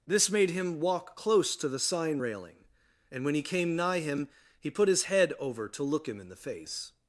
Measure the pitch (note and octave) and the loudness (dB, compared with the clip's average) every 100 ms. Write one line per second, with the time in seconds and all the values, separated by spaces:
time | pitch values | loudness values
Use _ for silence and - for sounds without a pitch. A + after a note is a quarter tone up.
0 | - G3+ G3 G#3 F#3+ F3 F3+ D#3+ F3 F3 | 0 2 4 4 2 2 -2 0 0 0
1 | - - G#3+ G#3+ D#3+ - D3 C3 - F3 | -4 -6 4 4 4 -2 -2 -2 -2 0
2 | D#3+ D3 B2 G#2 E2+ - _ _ _ _ | 0 0 -2 -6 -10 -20 _ _ _ _
3 | _ C3+ C#3 D3 C#3+ F3+ F3 E3 F3+ F3+ | _ -4 -2 -2 0 -2 0 0 0 0
4 | D#3 C#3+ C#3+ _ _ _ D3 F3 G3+ F#3 | -2 -4 -6 _ _ _ -8 2 4 4
5 | - G3 E3+ C#3+ C#3 A2+ G#2+ - C#3+ D3+ | 2 4 4 2 -6 -4 -8 -4 -2 -2
6 | C#3 G#2 F#2 F2+ C#3+ F#2 D#2 - - _ | -2 -10 -12 -12 -10 -10 -10 -12 -12 _